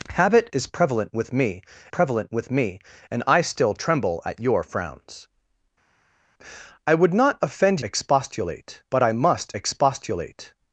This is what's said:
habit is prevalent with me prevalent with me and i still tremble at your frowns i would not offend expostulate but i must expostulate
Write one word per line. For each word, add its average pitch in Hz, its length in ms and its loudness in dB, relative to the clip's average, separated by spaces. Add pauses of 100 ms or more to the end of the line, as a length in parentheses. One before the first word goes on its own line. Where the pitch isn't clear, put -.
habit 208 440 4
is 131 140 -2
prevalent 123 460 0
with 110 180 -4
me 113 300 -2 (260)
prevalent 127 460 -2
with 113 180 -4
me 113 300 -2 (300)
and 120 160 -4
i 170 160 4
still 120 320 0
tremble 104 520 -2
at 92 140 -8
your 110 240 0
frowns - 640 -10 (1600)
i 156 80 4
would 165 200 4
not 254 280 2
offend 190 420 0
expostulate - 1080 -4
but 127 120 2
i 113 100 4
must 127 420 0
expostulate - 1000 -4 (200)